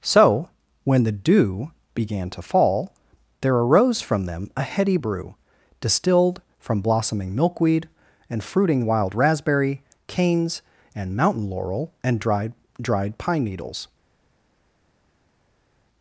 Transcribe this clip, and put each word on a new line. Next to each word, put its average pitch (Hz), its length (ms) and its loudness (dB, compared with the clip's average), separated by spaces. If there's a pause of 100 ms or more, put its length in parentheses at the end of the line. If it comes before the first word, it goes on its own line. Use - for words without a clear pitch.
So, 156 480 4 (340)
when 131 200 4
the 110 80 0
dew 113 600 2 (220)
began 98 380 -4
to - 100 -14
fall, 135 520 0 (480)
there 135 120 0
arose 156 480 4
from 101 240 -2
them 87 320 -8
a 147 60 -4
heady 190 340 0
brew, 104 400 -4 (460)
distilled 180 600 2 (160)
from 107 220 -2
blossoming 104 560 -2
milkweed 160 540 0 (400)
and 113 140 -4
fruiting 156 420 0
wild 107 280 0
raspberry 139 720 0 (240)
canes 170 540 -2 (340)
and 95 200 -6
mountain 120 340 0
laurel 95 420 -6 (120)
and 120 160 0
dried 107 340 -2 (280)
dried 107 360 -2
pine 160 260 -2
needles. 92 460 -10 (2000)